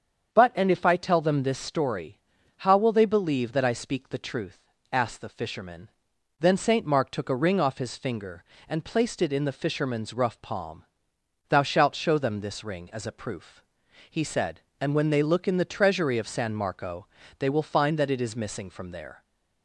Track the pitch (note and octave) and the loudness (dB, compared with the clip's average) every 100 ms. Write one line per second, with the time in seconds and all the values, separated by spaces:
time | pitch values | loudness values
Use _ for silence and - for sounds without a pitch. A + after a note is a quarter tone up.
0 | _ _ _ - A#3+ - F#3+ F3 F#3 F3+ | _ _ _ 6 6 4 2 4 4 2
1 | - E3+ D#3 D3 C3 C3+ - E3+ C#3 G2+ | 2 2 2 0 0 -4 -6 -2 -2 -2
2 | D#2 - _ _ _ _ F#3+ G3 A3+ G#3+ | -8 -18 _ _ _ _ 4 6 6 4
3 | A3 G#3+ E3+ C3+ A#2+ C3+ B2+ A#2+ - C3+ | 4 2 0 0 0 2 2 -2 -4 -6
4 | _ C3 - B2+ F#2 _ _ _ _ B2+ | _ -10 -6 -6 -6 _ _ _ _ 0
5 | A#2 - G#2+ - A#2 - F#2 E2+ G#2 _ | 0 -4 -16 -8 -8 -8 -12 -14 -18 _
6 | _ _ _ _ E3+ F#3+ - A3+ - C#3 | _ _ _ _ 2 2 2 0 2 0
7 | B2+ - C#3+ B2+ E3 G3 C#3 - B2 - | 0 -6 -4 0 2 2 0 -2 -10 -6
8 | C3+ A2+ G2 F2 _ - - D#3+ - A3+ | -6 -6 -8 -14 _ -20 -6 -6 -2 0
9 | A#3+ - E3+ C#3 C#3+ - E3 - C3+ A#2 | 0 0 -2 0 -2 -2 -6 -2 -4 -4
10 | G#2+ A2 B2 - - G2+ D#2+ E2 _ _ | -6 -2 -2 -2 -8 -8 -8 -14 _ _
11 | _ _ _ _ _ D3 C#3 E3+ D3 - | _ _ _ _ _ 2 4 4 4 2
12 | - D#3 B2+ G#2 G2+ - G#2+ F2+ F2 A2 | 0 0 0 -4 -6 -8 -10 -10 -10 -10
13 | G#2+ - - E2+ - - _ _ _ - | -10 -8 -10 -10 -12 -20 _ _ _ -20
14 | - D#3+ D3+ C3 F#2 E2 _ _ C#3+ D3 | -10 -6 -2 -2 -4 -6 _ _ 0 2
15 | D#3 D3 D3+ F3 G3+ F3+ E3+ - G3 F#3 | 2 2 2 2 2 0 -2 2 2 2
16 | D3+ A#2 G#2 - A2+ G#2+ G2 - F#2+ F2 | 0 -2 -2 -4 -4 -2 -4 -4 -10 -10
17 | - _ - - C#3 D3+ D3+ D#3+ D3 D#3 | -14 _ -20 -4 0 0 0 2 2 2
18 | C#3 C3 A#2+ A#2 G#2 - F#2 - F2+ F2 | 0 0 -2 -4 -6 -8 -12 -12 -12 -12
19 | C#2 - _ _ _ _ | -14 -18 _ _ _ _